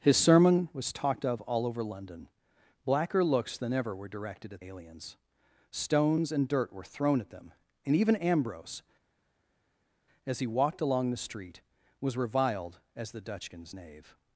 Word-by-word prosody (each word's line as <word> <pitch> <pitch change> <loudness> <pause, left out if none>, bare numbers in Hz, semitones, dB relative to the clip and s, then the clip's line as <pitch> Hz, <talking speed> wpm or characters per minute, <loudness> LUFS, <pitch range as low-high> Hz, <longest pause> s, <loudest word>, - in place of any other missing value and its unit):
His 140 -2 +6
sermon 175 +1 +8
was 130 -4 -4
talked 140 0 -2
of 120 -4 -2
all 120 +2 -2
over 120 -1 -4
London; 95 -5 -11 0.6
blacker 165 +8 +2
looks 130 -9 0
than 120 -1 -5
ever 125 -6 -2
were 100 +1 -12
directed 105 +1 -11
at 95 -3 -16
aliens, 85 -4 -15 0.5
stones 155 +1 +1
and 140 -3 0
dirt 135 -4 -1
were 95 -1 -13
thrown 145 -2 0
at 105 - -13
them, - - -19 0.3
and 140 - +2
even 220 +4 +4
Ambrose, 145 - -2 1.4
as 130 -2 -4
he 130 - -2
walked 135 +6 0
along 130 -4 0
the 125 - -3
street, 95 -7 -10 0.4
was 135 -2 -3
reviled 110 -9 -1 0.2
as - - -9
the - - -11
Dutchkin's 85 0 -11
knave. 80 -5 -18
125 Hz, 160 wpm, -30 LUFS, 100-145 Hz, 1.4 s, sermon